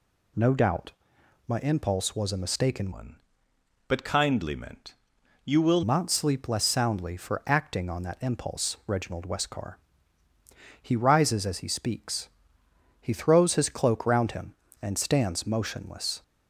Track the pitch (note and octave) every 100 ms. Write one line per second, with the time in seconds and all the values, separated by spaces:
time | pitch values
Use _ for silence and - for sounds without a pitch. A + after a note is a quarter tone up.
0 | _ _ _ G#2 A#2+ C3 A2 E2+ - _
1 | _ _ _ _ - A#2 C#3 D#3 - F#2+
2 | - - G2+ G2 F2 - C3 B2 F#2 C#2
3 | A1+ - _ _ _ _ _ _ _ C3
4 | - D3 D3 B2 D#2+ C2+ A#1 - - _
5 | _ _ _ _ - D3 D#3+ F3 F#3+ D3
6 | F3 - D3+ C3+ - A2 - C3 A#2 G2+
7 | E2+ F2 - G2+ - D3 - G2 F2+ E2+
8 | F2+ - C3 A#2 - - - - - G2
9 | - E2+ F2 F2+ - - - - _ _
10 | _ _ _ _ - - - - - A#2+
11 | B2 D#3 D3+ A2 G2 F2+ G2 - A#2+ G#2
12 | - - - _ _ _ _ _ _ _
13 | - A2 - E3 F3 - C#3+ - B2+ A2
14 | A#2 A#2+ A2+ - F2+ - _ - G#2 F#2+
15 | - C#3+ G#2 E2+ - A2+ G2+ G2+ F#2+ -
16 | - - _ _